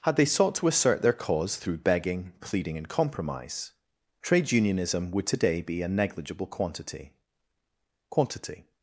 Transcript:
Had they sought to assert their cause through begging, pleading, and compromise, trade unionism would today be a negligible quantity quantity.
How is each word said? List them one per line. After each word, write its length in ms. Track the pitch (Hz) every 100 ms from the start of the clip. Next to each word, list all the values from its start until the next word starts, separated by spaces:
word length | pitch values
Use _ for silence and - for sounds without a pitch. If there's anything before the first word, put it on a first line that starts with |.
Had 140 | -
they 100 | 151
sought 300 | 143 - 190
to 120 | - 165
assert 360 | 151 131 -
their 100 | 101
cause 440 | - - 78 90 -
through 200 | - 80
begging, 560 | 95 87 90 90 92 -
pleading, 340 | - 98 82
and 120 | 80 78
compromise, 840 | - 151 143 78 65 64 - - _ _ _ _ _
trade 280 | - 175 147
unionism 580 | 120 104 95 87 87 87
would 160 | 98 95
today 340 | 127 95 85
be 200 | 85 85
a 80 | 87
negligible 580 | 98 101 - 73 90 92
quantity 680 | - 90 85 - 76 69 _ _ _ _ _ _ _ _ _ _
quantity. 600 | - 135 - - - _ _